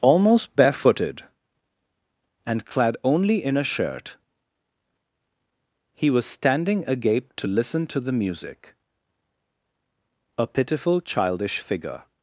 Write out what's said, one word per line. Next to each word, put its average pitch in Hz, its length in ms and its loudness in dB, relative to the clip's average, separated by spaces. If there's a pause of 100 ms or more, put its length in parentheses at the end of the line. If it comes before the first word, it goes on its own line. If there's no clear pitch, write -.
Almost 196 540 4
barefooted, 123 680 2 (1160)
and 113 220 -4
clad 117 380 0
only 185 400 0
in 135 120 -2
a 143 80 0
shirt, - 540 -6 (1800)
he 151 160 0
was 123 160 2
standing 170 640 -2
agape 123 480 -2
to - 120 -6
listen 117 420 -2
to 147 120 -6
the 127 140 -4
music 90 600 -6 (1600)
a 117 100 0
pitiful 160 540 -2
childish 95 580 -2
figure. 78 440 -8 (200)